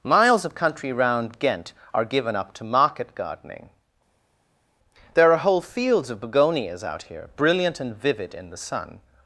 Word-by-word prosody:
Miles 225 -3 +6
of 165 - -7
country 155 -5 -2
round 120 -2 0
Ghent 85 -6 -2 0.2
are 110 - +1
given 115 -2 -2
up 95 0 -6
to - - -15
market 115 +4 +1
gardening. - - -11 1.4
There 165 0 +8
are 165 - +5
whole 185 +1 +2
fields 235 - -1
of 110 -4 -10
begonias 140 - 0
out - - -8
here, - - -16
brilliant 170 +1 +1
and 120 -5 -8
vivid 135 -5 -3
in 90 -2 -15
the 85 - -15
sun. - - -8
135 Hz, 160 wpm, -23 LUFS, 115-165 Hz, 1.4 s, There